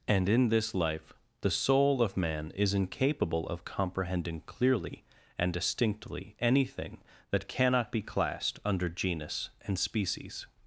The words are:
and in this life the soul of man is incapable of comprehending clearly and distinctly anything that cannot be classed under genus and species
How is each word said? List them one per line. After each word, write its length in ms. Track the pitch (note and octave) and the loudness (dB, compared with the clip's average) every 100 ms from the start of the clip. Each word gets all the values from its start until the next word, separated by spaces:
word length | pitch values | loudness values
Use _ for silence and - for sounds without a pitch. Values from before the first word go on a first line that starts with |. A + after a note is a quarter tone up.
| - | 2
and 220 | G2+ F#2 | 2 6
in 200 | A#2 B2 | 4 4
this 240 | A2 - | 2 2
life 400 | F#2+ E2 D#2 - - _ _ | 0 0 0 -8 -20 _ _
the 100 | F#2+ | -2
soul 520 | - - C3+ C#3 C3+ | 0 2 4 4 2
of 120 | G#2+ | 2
man 360 | - E2 D#2 D#2 | 2 0 -2 -4
is 200 | - G2+ | 0 0
incapable 720 | G2 F#2+ - C3+ D#3 E2+ E2 D#2 | 2 0 0 -2 0 0 0 -2
of 180 | F2 | -6
comprehending 760 | - - F#2 F#2+ F2 F2+ E2+ E2 | -6 -2 -2 -2 -2 -2 -2 -6
clearly 640 | - - B2+ A#2 E2 - _ - _ - | -10 0 2 2 -2 -10 _ -20 _ -2
and 120 | F2+ | 0
distinctly 840 | F2 - - A2 G#2 - D#2 - - | 0 -4 0 0 0 -6 -8 -10 -2
anything 600 | A#2+ C#3 C3 - D#2+ - - - _ | 2 2 2 -4 -8 -10 -18 -20 _
that 180 | G2 - | -2 -2
cannot 440 | - B2+ B2+ A2+ | 0 2 2 0
be 100 | A2 | -4
classed 580 | - - D#2+ D#2 - - | -2 0 0 -2 -6 -4
under 260 | G#2 F#2+ F2 | -2 0 0
genus 600 | E2+ F#2+ E2+ D2+ - - _ | -2 -2 -2 -4 -8 -10 _
and 160 | - F#2+ | -4 -2
species 720 | - A2 F#2+ - F#2 - - _ | -2 -2 -2 -4 -10 -12 -14 _